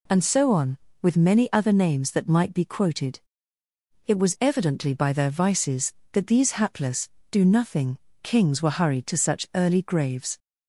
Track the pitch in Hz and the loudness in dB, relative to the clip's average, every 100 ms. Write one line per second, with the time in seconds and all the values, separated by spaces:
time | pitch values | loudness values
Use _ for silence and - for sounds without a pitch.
0 | _ 190 - 269 277 185 131 135 - _ | _ 0 2 2 2 2 0 -6 -14 _
1 | 180 165 170 220 247 214 214 196 180 139 | 0 4 4 4 2 0 2 2 2 0
2 | 139 156 147 165 175 - 170 - 190 147 | -2 -4 0 0 0 -2 -6 -2 -2 -2
3 | 135 - _ _ _ _ _ _ _ _ | -8 -8 _ _ _ _ _ _ _ _
4 | - 202 190 - 262 285 160 139 147 135 | -4 0 0 0 -2 0 -2 -2 -4 -2
5 | 143 139 139 147 190 185 - 131 - - | -2 0 -2 0 0 0 -4 -4 -6 -10
6 | - 202 185 233 269 - 214 - 131 127 | -4 -4 0 2 2 -2 -4 -2 -6 -6
7 | - - _ 208 185 226 233 156 131 131 | -10 -16 _ 2 4 4 0 -4 -4 -6
8 | - - - 233 170 139 156 147 165 131 | -14 -20 -2 2 2 2 -2 0 0 -2
9 | - 160 - 147 - 185 175 185 185 170 | -4 -4 -2 -4 -4 -2 0 0 0 -2
10 | 135 127 - - _ _ | -2 -6 -10 -12 _ _